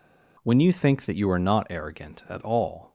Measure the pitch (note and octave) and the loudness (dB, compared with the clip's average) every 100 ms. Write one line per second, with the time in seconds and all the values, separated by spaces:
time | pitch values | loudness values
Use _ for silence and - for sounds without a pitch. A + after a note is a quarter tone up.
0 | _ _ _ _ A#2 A#2+ F3 F3+ C#3+ C3+ | _ _ _ _ 2 4 4 4 2 2
1 | - F2+ G2+ F2+ F2+ G#2+ - E2+ D#2 D#2+ | -2 -2 0 2 2 0 -2 -10 -10 -14
2 | F2+ - - F#2+ A2 A#2 F2 - - | -18 -18 -14 -12 -4 -2 -2 -8 -20